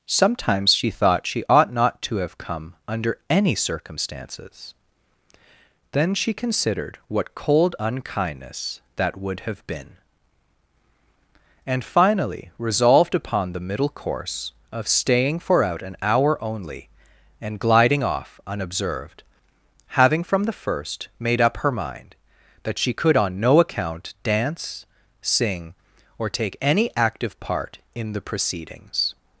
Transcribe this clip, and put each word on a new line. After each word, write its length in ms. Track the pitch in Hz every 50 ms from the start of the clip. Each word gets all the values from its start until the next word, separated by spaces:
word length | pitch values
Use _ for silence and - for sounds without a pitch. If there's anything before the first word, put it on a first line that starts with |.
| _
Sometimes 680 | - - - 185 208 240 - - - 101 98 101 98 -
she 180 | - - 113
thought 360 | - - 104 95 90 85 -
she 160 | - - 117 -
ought 240 | - 123 143 156 101
not 300 | 123 120 117 120 - - -
to 140 | - 117
have 200 | 101 90 85 -
come 380 | - - - 87 78 80 82 - _ _
under 320 | - 110 113 110 117 - _ _ _
any 260 | 147 190 214 175 107
circumstances; 1200 | - - - 82 80 _ - 80 - - - - 67 64 - - - - - _ - - - - _ _ _ _ _ _ _ _ _ _ _ _ _ _ _ - _ _ _ _ _ _ _
then 240 | - 135 160 180 202
she 180 | - - 226 214
considered 640 | - - 240 220 - - 113 101 90 76 76 - - _
what 280 | _ 104 107 - - _
cold 400 | - - - 147 156 170 180 - -
unkindness 1000 | 107 110 123 135 127 - - 107 95 82 73 64 64 64 - - - - - - _ _ _
that 240 | - 95 87 - 98
would 220 | 98 95 95 92
have 240 | - 113 101 - _
been, 300 | - 82 73 67 58 - - _ _ _ _ _ _ _ _ _ _ _ _ _ _ _ _ _ _ _ _ _ _ _ _ _ _ _ _ _ _ _ _ _
and 180 | 135 127 127 -
finally 640 | - - 175 180 202 214 202 143 98 85 - - 87 _
resolved 560 | - 117 113 110 - 123 120 131 151 175 - -
upon 400 | 165 - - - 104 95 90 87
the 60 | 90
middle 300 | 90 92 98 117 139 147
course 640 | _ - - 92 71 - - - - - - - _ _ _ _
of 160 | - 117 107
staying 520 | - - - - - 123 123 127 143 156 175
for 240 | - - 185 156 113
out 200 | 92 85 - -
an 120 | 92 95 -
hour 420 | - 104 110 127 139 147 151 - -
only, 460 | 110 110 107 92 76 69 67 - _ _ _ _ _ _ _ _ _ _ _
and 200 | 113 107 107 101
gliding 440 | - 113 113 113 117 123 139 143 127
off 360 | 95 76 69 69 - - - _
unobserved, 760 | - 101 104 95 87 87 - 101 90 76 67 71 80 _ - _ _ _ _ _ _ _ _ _ _ _ _ _ _
having 340 | - 135 127 127 147 165 170
from 200 | - 196 190 202
the 100 | 226 208
first 540 | - - 104 87 73 78 - - - - - _ _
made 220 | 117 117 120 117
up 160 | 120 120 -
her 140 | - - 147
mind 440 | 127 107 82 67 58 55 - 87 - _ _ _ _ _ _ _ _ _ _
that 160 | 107 104 -
she 140 | - 127 120
could 220 | - - 160 147
on 240 | 123 104 92 92 95
no 200 | 107 123 139 165
account 560 | 165 - - - 90 82 82 82 - - - _ _
dance, 640 | 113 107 107 117 143 165 - - - - - - _ _ _ _ _ _ _
sing, 540 | - - - - 123 107 95 87 85 82 85 _ _ _ _ _ _ _ _
or 120 | - 113 104
take 280 | - - 113 101 - _
any 300 | - 143 156 196 233 - -
active 440 | - 117 110 - - - 107 - _
part 400 | - - 92 78 - - - - _ _ _
in 200 | 117 110 107 104
the 80 | 104
proceedings. 920 | - - 113 98 - - - 85 80 - - 80 - - - - - - - _ _ _ _ _